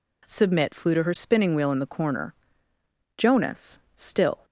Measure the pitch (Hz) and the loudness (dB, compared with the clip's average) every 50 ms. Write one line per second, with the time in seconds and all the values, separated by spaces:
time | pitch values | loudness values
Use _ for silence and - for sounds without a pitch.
0 | _ _ _ _ _ - - - 214 190 175 165 143 - - - - 170 165 165 | _ _ _ _ _ -16 0 0 2 2 4 2 0 0 -4 -4 -2 0 0 2
1 | 160 170 180 - - _ 233 220 202 180 160 147 147 143 139 131 139 - - - | 0 -2 -4 -4 -2 _ 2 2 2 2 0 0 0 0 -2 -2 -4 -6 -4 -4
2 | 160 151 135 110 76 - - _ _ _ _ _ _ _ _ _ _ _ _ _ | -2 -2 -2 -4 -6 -10 -14 _ _ _ _ _ _ _ _ _ _ _ _ _
3 | _ _ _ - - 226 269 240 156 - - - - - - - _ _ _ - | _ _ _ 0 2 4 4 2 0 -2 -6 -12 -16 -20 -20 -20 _ _ _ -14
4 | - - - - 185 143 - _ _ _ | -14 -4 0 0 0 0 0 _ _ _